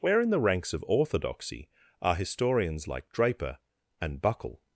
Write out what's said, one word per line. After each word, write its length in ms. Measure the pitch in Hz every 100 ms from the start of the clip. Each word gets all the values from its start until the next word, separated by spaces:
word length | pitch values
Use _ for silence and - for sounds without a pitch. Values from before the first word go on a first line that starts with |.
Where 180 | 175 214
in 120 | 233
the 80 | 190
ranks 340 | 107 92 -
of 100 | 78 -
orthodoxy 800 | 113 151 85 64 60 - 58 - _ _ _
are 140 | 90
historians 720 | 87 95 - 123 123 87 78 76
like 240 | 65 -
Draper 480 | - 117 - 67 65 _ _ _ _
and 180 | 80 69
Buckle? 440 | 104 113 58 57 _